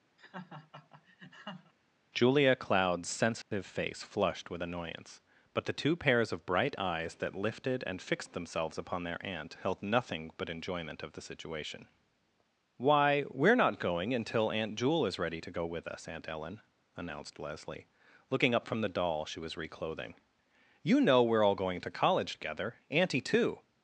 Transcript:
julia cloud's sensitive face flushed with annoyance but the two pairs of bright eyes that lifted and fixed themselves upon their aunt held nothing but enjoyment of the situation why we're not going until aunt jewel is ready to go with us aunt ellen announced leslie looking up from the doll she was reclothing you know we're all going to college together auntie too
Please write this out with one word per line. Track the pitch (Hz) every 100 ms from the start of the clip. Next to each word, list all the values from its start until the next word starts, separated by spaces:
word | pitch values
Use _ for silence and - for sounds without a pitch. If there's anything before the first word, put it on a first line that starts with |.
| _ _ - 190 180 151 - 156 _ - _ _ 180 - - 185 _ _ _ _ _
julia | - 120 143 135
cloud's | 127 - 98 92 87 87
sensitive | - 113 113 - 104
face | - - 82 82
flushed | - 107 92 80 -
with | 87
annoyance | 87 87 82 - - - _ _ _
but | -
the | -
two | - 139
pairs | 170 143 120 113
of | 90
bright | - 90 131 -
eyes | 95 82 82
that | - 87
lifted | 92 107 - 135 127 -
and | 92
fixed | - 170 -
themselves | - 85 85 80 -
upon | 87 90
their | 87 85
aunt | 98 85 76 -
held | 101 92
nothing | 101 120 - 82 80 -
but | 80
enjoyment | 82 80 90 78 71
of | 78
the | -
situation | - 69 82 78 73 - - _ _ _ _ _ _ _ _ -
why | 127 147 143 143 139
we're | 131 165
not | 247 151 104
going | 95 85 98
until | 127 107 120 110
aunt | 107 110
jewel | 107 123 165 107
is | 90
ready | 82 82
to | 87
go | 87
with | 85 82 -
us | - -
aunt | 82 80
ellen | 80 78 110 _ _ _ -
announced | 85 73 69 -
leslie | 73 78 - 78 - _ _ - _
looking | 131 139
up | 117 -
from | 117
the | 107
doll | 95 87 78
she | 78 -
was | 80
reclothing | 85 80 - 82 73 57 - _ _ _ _ _ _
you | 147 277
know | 220 127
we're | 120 113
all | 104
going | 98 92 90
to | -
college | - 156 180 101
together | - 78 76 101 - _
auntie | 147 185 135
too | - 220 202 - _ _